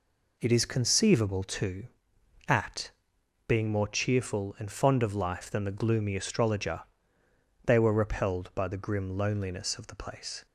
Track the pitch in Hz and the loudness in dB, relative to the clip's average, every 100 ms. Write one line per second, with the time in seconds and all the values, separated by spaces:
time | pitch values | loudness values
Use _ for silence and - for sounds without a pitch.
0 | _ _ _ _ 120 120 127 135 117 - | _ _ _ _ 2 2 2 -2 2 4
1 | 220 147 104 95 95 - 101 92 123 _ | 6 6 4 -2 -4 -4 -4 -6 -14 _
2 | _ _ _ - - 120 - - - _ | _ _ _ -18 -2 -2 -2 -10 -12 _
3 | _ _ _ _ - 117 110 107 104 - | _ _ _ _ 0 0 2 0 0 -2
4 | - 127 - 104 98 - 101 - 139 131 | 0 0 0 -6 -6 -8 -12 2 4 4
5 | 113 101 90 90 - 110 101 101 113 113 | 2 0 -2 -4 -6 -4 -4 -2 0 2
6 | 104 98 - - 113 104 - 82 - _ | 0 -4 -4 0 0 0 -4 -6 -10 _
7 | _ _ _ _ _ _ - 117 113 107 | _ _ _ _ _ _ 4 6 6 4
8 | 107 - 104 90 90 - 95 98 104 101 | 0 0 0 -2 -6 -4 -4 -4 -4 -4
9 | 95 92 104 104 98 92 - - 104 - | -2 -2 0 -2 -4 -6 -6 -8 -10 -12
10 | - - - - _ | -12 -12 -12 -12 _